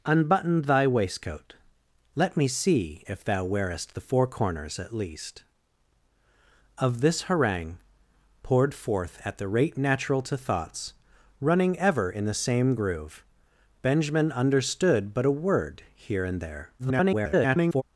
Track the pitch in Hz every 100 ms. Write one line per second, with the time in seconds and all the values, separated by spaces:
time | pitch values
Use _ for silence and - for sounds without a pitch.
0 | - 160 156 185 170 170 143 135 139 123
1 | 95 - - 76 _ - _ _ _ _
2 | _ - 185 - 135 - 196 147 82 78
3 | - 98 - 98 92 101 95 85 - -
4 | - 127 127 - 101 80 76 - 90 113
5 | 92 78 - - _ _ _ _ _ _
6 | _ _ _ _ _ _ _ - 131 120
7 | 147 165 - 175 117 90 80 90 _ _
8 | _ _ _ _ - 127 139 - - 101
9 | 85 - 104 - 98 113 151 - 139 135
10 | - 135 131 139 - 92 80 - - _
11 | _ _ _ _ 139 175 185 180 190 139
12 | 90 104 104 104 - 123 127 113 101 82
13 | 76 - _ _ _ _ _ _ 127 151
14 | 147 156 156 123 131 135 131 - 185 120
15 | 101 123 131 143 180 151 73 78 - _
16 | - 98 92 90 82 76 - _ 127 131
17 | 190 107 104 180 135 135 170 135 -